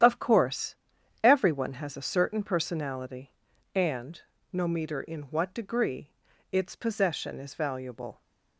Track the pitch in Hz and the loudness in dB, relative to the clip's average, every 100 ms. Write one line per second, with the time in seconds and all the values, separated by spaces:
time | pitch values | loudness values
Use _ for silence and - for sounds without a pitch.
0 | 240 - - 208 131 - - - _ _ | 6 6 4 4 4 -2 -10 -12 _ _
1 | _ _ 240 277 185 139 131 127 147 - | _ _ 6 6 4 2 -4 -4 -8 -8
2 | - 185 180 214 202 175 - 160 143 131 | -2 0 2 0 -2 -2 0 -4 -4 -6
3 | 131 127 139 _ _ _ _ 196 175 127 | -8 -10 -14 _ _ _ _ 0 0 0
4 | 123 170 _ _ _ 180 175 165 156 143 | -6 -14 _ _ _ -2 0 -2 -2 -6
5 | - 160 139 151 185 233 196 240 190 131 | -6 -8 -4 -2 -2 -4 -4 -2 0 -2
6 | 147 _ _ _ _ 190 185 - 233 214 | -12 _ _ _ _ -2 -2 -4 -4 2
7 | 190 - 147 131 139 - 147 131 127 113 | 0 0 -8 -8 -10 -4 -2 -2 -8 -8
8 | 113 - _ _ _ | -10 -12 _ _ _